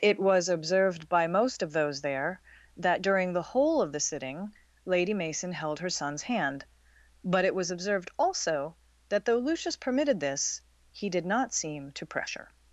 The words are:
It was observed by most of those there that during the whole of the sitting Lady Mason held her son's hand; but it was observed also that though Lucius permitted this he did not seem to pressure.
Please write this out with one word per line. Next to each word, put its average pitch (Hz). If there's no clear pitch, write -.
It 202
was 190
observed 175
by 170
most 208
of 160
those 147
there 143
that 180
during 185
the 170
whole 285
of 151
the 147
sitting 147
Lady 185
Mason 175
held 151
her 175
son's 147
hand; 147
but 185
it 175
was 180
observed 185
also 165
that 208
though 233
Lucius 302
permitted 262
this 143
he 202
did 175
not 226
seem 147
to -
pressure. -